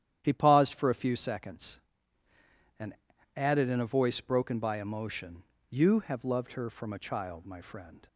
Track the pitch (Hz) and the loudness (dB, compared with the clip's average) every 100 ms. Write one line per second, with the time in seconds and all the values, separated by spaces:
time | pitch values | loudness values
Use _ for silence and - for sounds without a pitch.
0 | _ _ - 135 151 143 139 - 135 117 | _ _ -2 4 8 8 6 2 0 0
1 | 127 120 - 104 101 82 - - _ _ | -2 -2 -4 -6 -10 -14 -14 -16 _ _
2 | _ _ _ _ _ _ _ _ 107 - | _ _ _ _ _ _ _ _ -12 -12
3 | _ _ _ - 139 147 127 123 117 135 | _ _ _ -2 2 2 2 0 2 2
4 | 127 - - 127 - 117 110 107 101 107 | 2 0 0 0 0 -2 -2 -4 -6 -6
5 | 110 - 90 85 - _ _ 123 175 220 | -6 -8 -10 -16 -18 _ _ 2 4 4
6 | - 131 127 123 123 - 117 - 110 101 | 0 -6 -2 -2 -2 -6 -8 -6 -8 -8
7 | - 117 92 82 98 90 - 104 82 76 | -6 -6 -6 -10 -12 -16 -14 -16 -16 -20
8 | - | -20